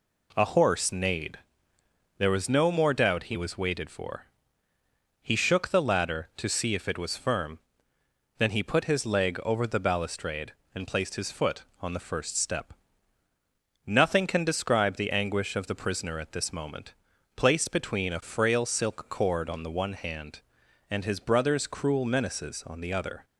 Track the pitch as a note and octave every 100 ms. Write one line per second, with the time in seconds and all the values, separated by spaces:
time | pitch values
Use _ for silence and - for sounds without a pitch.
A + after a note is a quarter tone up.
0 | _ _ _ - G#2 E3+ D3 E2+ - F#2+
1 | F#2+ E2+ D2+ - _ _ _ _ _ _
2 | _ _ G2 F#2+ F#2+ C3+ E3+ E3+ D#3 C3
3 | A2 F2 - G#2+ F2 - F#2 F2+ D#2+ -
4 | G1+ G1+ - _ _ _ _ _ _ _
5 | _ _ - A2+ - F3+ - F#3+ C3+ F#2+
6 | E2 D#2+ - - G#2 - A#2+ G2 - F2+
7 | E2+ - C3 A2 D2+ D#2 _ _ _ _
8 | _ _ _ _ A2 G#2+ G2+ E3 - C#3+
9 | A#2 G2+ F#2 F2 - A2+ A#2 G#2+ F#2 F2+
10 | E2 - E2 D2+ D2+ - _ - F2+ G2
11 | F#2 - G2 - A#2+ - - _ F2 F2
12 | - E2 - - - D#2 - - _ _
13 | _ _ _ _ _ _ _ _ - G#2+
14 | D#3+ G3 F#3+ F3 E3 - - A2+ G2+ F#2+
15 | G#2 G2+ G2+ G2+ G2 G#2 F#2 G2 G2+ F2+
16 | F2 D#2+ D#2 F2 - F2 D2+ - - _
17 | _ _ _ - C3 D#3+ - F3 - G2+
18 | F#2 E2+ - - A2+ A#2 A#2+ - A2+ -
19 | - - G2+ E2+ E2 E2 D#2+ E2+ F#2+ F#2+
20 | E2+ D#2+ D2+ - _ _ _ _ _ G2+
21 | G2+ G2 - A#2 C3+ D3 - - C#3+ C#3
22 | A#2+ C3 G2+ - D2 - - E2 F2 F#2
23 | E2+ - -